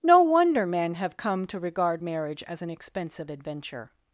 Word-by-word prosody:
No 350 +2 +10
wonder 330 - +5
men 170 -1 -1
have 180 -2 -4
come 190 -3 -2
to 200 -1 -7
regard 175 -1 -1
marriage 160 -3 -5
as 170 -1 -10
an 170 - -6
expensive 165 -1 -9
adventure. 145 -5 -10
175 Hz, 175 wpm, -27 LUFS, 160-195 Hz, -, No